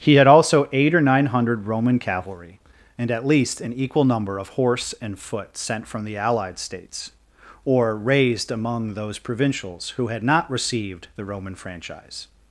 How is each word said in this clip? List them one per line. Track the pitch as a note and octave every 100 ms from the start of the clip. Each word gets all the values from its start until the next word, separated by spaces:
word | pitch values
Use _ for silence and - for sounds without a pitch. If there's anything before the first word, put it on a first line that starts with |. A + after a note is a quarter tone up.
He | -
had | C#3+
also | C3+ D3+ D#3+ D3+ C#3
eight | C3+ D3
or | E3+
nine | C#3 C3+ C#3+
hundred | B2 A#2 A#2 G2+
Roman | A2 A#2+ B2
cavalry, | A2 F#2 F#2 F2+ F2 F#2+ _ _ _ -
and | A#2+
at | A2+ C3+
least | D3+ A#2+ -
an | A#2+
equal | A#2+ C3+ D#3
number | C3+ A2+ G2+ G2
of | G2
horse | - B2+ B2+ - -
and | A2
foot | G2 - A2 F#2
sent | - - A2
from | A2+ A2+
the | G#2+ G#2
allied | G#2+ A#2 F#2 F2
states, | - F#2 F2 - - _ _ _ - -
or | C#3+ B2+ A2+
raised | G#2+ A2 C#3 B2+ A2+ -
among | A#2 A2+ A#2 A2
those | G2+ G#2+ G2+
provincials | - A2+ C#3 C3+ F#2+ F2 - -
who | A#2
had | A2+
not | A#2 D#3+ E3
received | B2+ - A#2+ G2+ F2+ - -
the |
Roman | G2 G2+ F#2+
franchise. | F#2 F#2+ F2 - D2+ - - - _ _